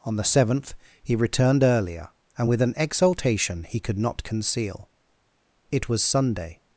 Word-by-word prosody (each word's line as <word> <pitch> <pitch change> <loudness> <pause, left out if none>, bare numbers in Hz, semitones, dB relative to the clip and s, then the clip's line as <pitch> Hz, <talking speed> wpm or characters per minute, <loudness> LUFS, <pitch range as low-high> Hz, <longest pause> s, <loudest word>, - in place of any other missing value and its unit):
On 110 - -4
the 105 - -3
seventh, 135 +2 +2 0.3
he 120 - -1
returned 130 +4 +3
earlier, 95 -10 +1 0.3
and 120 -1 0
with 120 +1 +1
an 125 -1 +2
exultation 130 - +1
he 115 +8 -6
could 100 - -5
not 115 +2 -3
conceal. 105 -2 -4 0.8
It 135 -3 -2
was 115 -3 +1
Sunday. 110 -12 0
115 Hz, 150 wpm, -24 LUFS, 105-130 Hz, 0.8 s, returned